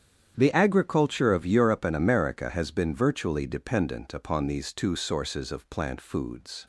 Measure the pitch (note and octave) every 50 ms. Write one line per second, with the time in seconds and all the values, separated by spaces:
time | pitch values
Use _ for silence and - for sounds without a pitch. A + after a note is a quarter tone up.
0 | _ _ _ _ _ _ _ - B2+ C#3+ C#3 D#3 G3+ G#3 F#3+ G3 F3+ - - D#3
1 | D3 C3+ - - C#3 A2+ G2 E2+ E2 F2 G2+ A#2+ A#2+ A2+ G#2+ - - F2+ D#2+ D2
2 | E2 G#2 B2 G#2+ D#2+ C2+ C2 - C2+ B1 - E2+ E2 - - F#2+ F2 E2 C#2+ C2+
3 | A#2+ C#3+ C#3+ - - F#2 D2+ D2 C#2 C2 B1+ C#2 _ - B2+ G#2+ E2+ C2+ B1+ A1+
4 | B1 - - C#2+ - - E2 D2+ C#2+ C#2+ D2 C#2 C2+ - - - - G2 F2 -
5 | - - E2+ D2 C#2 - - D2+ C2 C2 C#2 B1+ _ _ - F2+ D#2+ C2 B1+ -
6 | - - - E2+ C2 A#1 A#1+ B1 _ - - - -